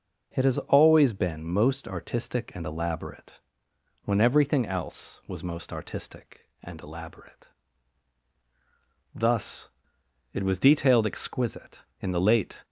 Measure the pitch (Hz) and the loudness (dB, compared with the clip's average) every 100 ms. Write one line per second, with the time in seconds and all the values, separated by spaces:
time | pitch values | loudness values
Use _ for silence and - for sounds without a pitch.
0 | _ _ _ - 131 127 - 139 160 160 | _ _ _ -2 0 0 2 6 6 6
1 | 135 101 90 78 80 92 123 - - 92 | 4 2 -4 -2 -2 2 2 0 -6 -8
2 | - 120 - 123 - - 82 80 85 80 | -4 -4 -2 -6 -6 -8 -6 -2 -2 -2
3 | 78 - - - _ _ _ _ _ _ | -6 -12 -20 -20 _ _ _ _ _ _
4 | - 101 117 143 147 143 101 92 71 - | -2 2 4 4 2 0 0 -4 -4 -10
5 | - - - 87 87 82 - 80 - - | -12 -16 -10 -6 -4 -6 -6 -8 -6 -8
6 | - - _ - _ _ - 82 76 82 | -8 -14 _ -20 _ _ -12 -12 -10 -10
7 | 82 - - _ - _ _ _ _ _ | -10 -14 -20 _ -20 _ _ _ _ _
8 | _ _ _ _ _ _ _ _ _ _ | _ _ _ _ _ _ _ _ _ _
9 | _ - 113 117 - - - _ _ _ | _ 0 2 2 -2 -6 -10 _ _ _
10 | _ _ _ - 95 92 135 147 143 123 | _ _ _ -2 0 4 4 4 4 4
11 | 107 - - - 120 - - - _ _ | 2 -4 -8 -4 -4 -4 -14 -20 _ _
12 | 95 90 95 117 - - _ | -2 2 2 2 0 -12 _